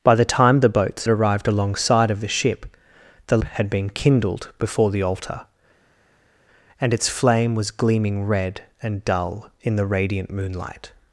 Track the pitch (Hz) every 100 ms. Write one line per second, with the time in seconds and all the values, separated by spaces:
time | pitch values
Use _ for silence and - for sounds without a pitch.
0 | - 117 117 - 123 139 127 107 98 -
1 | 113 110 107 101 - 104 101 101 - 117
2 | 113 101 104 - 127 - - _ _ _
3 | - _ - 117 - - 104 101 98 -
4 | 147 131 104 - - _ 110 - 107 101
5 | 92 92 - - - _ _ _ _ _
6 | _ _ _ _ _ _ _ _ 127 113
7 | - - 127 113 117 113 104 - 113 113
8 | 107 101 101 101 92 95 - _ 113 101
9 | - 92 87 98 - _ 120 107 98 98
10 | 95 98 92 98 95 92 67 - - _
11 | _